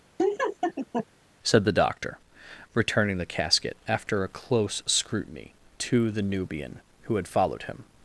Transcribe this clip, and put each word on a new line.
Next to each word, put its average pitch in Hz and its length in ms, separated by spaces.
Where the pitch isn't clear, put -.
said 107 220
the 101 80
doctor, - 460
returning 104 420
the 87 80
casket, - 520
after 107 340
a 92 60
close - 580
scrutiny, - 640
to 117 320
the 104 120
Nubian, 90 540
who 117 140
had 90 100
followed 90 360
him. - 220